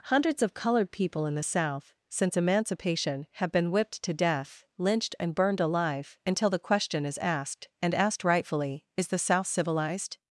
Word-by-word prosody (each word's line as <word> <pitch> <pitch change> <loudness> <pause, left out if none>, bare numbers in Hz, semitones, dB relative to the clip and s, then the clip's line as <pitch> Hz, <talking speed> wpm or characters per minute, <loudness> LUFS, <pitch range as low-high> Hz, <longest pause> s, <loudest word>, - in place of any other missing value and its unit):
Hundreds 290 +2 +3
of 220 -5 +2
colored 230 -4 +1
people 170 -6 -2
in 150 -1 -2
the 150 - -2
South, 150 -4 -1
since 185 -2 0
emancipation, 175 -6 +1
have 185 -5 -3
been 175 -1 +3
whipped 215 +3 0
to 175 - -2
death, 155 -4 -1
lynched, 205 +5 +1
and 170 -1 -2
burned 190 +2 +2
alive, 160 -4 -1
until 195 +3 +3
the 185 - +1
question 175 -5 +1
is 145 -1 -4
asked, 155 -5 -3
and 175 0 +1
asked 195 +1 +2
rightfully, 155 -5 +1
"Is 185 -2 -1
the 185 - -1
South 180 +2 +3
civilized?" 165 +1 -1
175 Hz, 175 wpm, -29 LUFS, 155-195 Hz, -, Hundreds